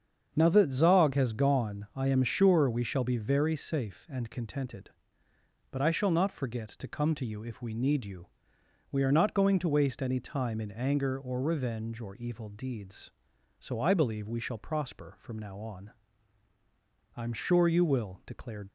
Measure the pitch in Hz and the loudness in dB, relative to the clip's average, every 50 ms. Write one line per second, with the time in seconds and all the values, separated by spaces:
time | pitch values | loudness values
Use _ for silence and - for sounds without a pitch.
0 | _ _ _ _ _ _ _ 147 160 170 165 208 190 139 131 127 156 170 185 190 | _ _ _ _ _ _ _ 4 4 6 6 6 4 4 2 4 6 6 8 8
1 | 165 147 131 139 131 120 110 107 139 139 143 131 117 107 101 101 104 - _ 135 | 6 6 4 2 2 2 2 2 2 4 4 2 0 -2 -4 -8 -10 -10 _ -2
2 | 135 135 135 131 127 - - - 196 190 180 165 143 127 113 120 120 - - 139 | 0 2 4 4 2 2 4 4 6 6 8 6 4 4 2 0 -2 0 -2 -2
3 | 123 123 127 113 107 110 139 143 151 160 160 151 - - 165 147 120 104 - - | 0 0 -2 -2 0 0 2 2 2 0 -2 -4 -4 -4 -2 -2 -2 -4 -8 -14
4 | - - 143 127 120 110 - 135 117 110 - 139 135 120 - 98 - - _ _ | -14 -8 -6 -6 -6 -4 -6 -8 -8 -6 -4 -6 -6 -6 -8 -14 -14 -18 _ _
5 | _ _ _ _ _ _ _ _ _ _ _ _ _ _ - 127 135 165 165 - | _ _ _ _ _ _ _ _ _ _ _ _ _ _ -4 0 0 0 0 2
6 | 208 196 165 165 185 202 - - 139 120 110 120 110 - - _ - 120 - - | 2 2 4 2 2 0 -2 -4 -6 -4 -4 -6 -8 -8 -10 _ -10 -10 -2 0
7 | 147 160 156 - 127 110 107 104 110 120 110 - 120 117 110 113 127 139 147 139 | 0 0 2 0 -2 -4 -4 -6 -8 -10 -10 -8 -6 -6 -4 0 0 0 0 0
8 | 110 98 95 90 87 _ _ _ _ _ _ _ _ _ _ _ _ _ - 139 | -2 -6 -10 -10 -14 _ _ _ _ _ _ _ _ _ _ _ _ _ 0 0
9 | 139 135 139 156 190 214 _ 202 196 196 196 180 - 165 143 147 147 139 - - | 2 4 4 4 4 4 _ 2 2 4 2 2 2 2 2 2 2 2 0 -2
10 | 135 127 127 127 - - - 139 127 117 110 110 110 104 98 110 127 135 143 143 | -2 -2 -2 -2 -4 -4 -4 -2 -2 0 -2 -4 -4 -6 -6 -4 -2 0 0 0
11 | 135 135 131 135 127 127 127 127 131 156 170 147 127 120 113 110 110 113 113 110 | 0 -2 -4 -4 -6 -4 -4 -2 0 0 0 0 -2 -2 -2 -4 -4 -6 -6 -6
12 | 117 98 101 - 120 120 117 - 110 104 101 101 131 131 123 107 101 95 - - | -8 -10 -8 -8 -8 -8 -6 -8 -10 -12 -10 -8 -8 -8 -6 -8 -10 -12 -14 -16
13 | - - _ _ _ _ _ _ _ _ _ _ - - 127 110 123 160 196 180 | -16 -18 _ _ _ _ _ _ _ _ _ _ -8 -6 -4 0 2 2 4 4
14 | 147 117 110 107 104 107 117 117 - - 127 107 - - 156 151 143 - - - | 4 2 0 -4 -4 -4 -4 -6 -4 -6 -8 -8 -6 -4 -4 -4 -4 -6 -10 -14
15 | 87 - - _ - - 110 110 107 101 95 101 107 113 101 92 98 107 - _ | -14 -16 -16 _ -12 -10 -10 -8 -8 -8 -10 -10 -10 -10 -10 -12 -14 -16 -20 _
16 | _ _ _ _ _ _ _ _ _ _ _ _ _ _ _ _ _ _ _ _ | _ _ _ _ _ _ _ _ _ _ _ _ _ _ _ _ _ _ _ _
17 | _ _ _ 123 117 120 113 - - - 180 175 175 170 165 175 180 160 139 123 | _ _ _ -6 -6 -6 -6 -6 0 2 2 4 4 4 4 2 4 2 2 0
18 | 110 95 92 - _ - 95 - - 123 110 104 101 95 | -2 -6 -10 -16 _ -14 -14 -12 -10 -10 -10 -10 -10 -10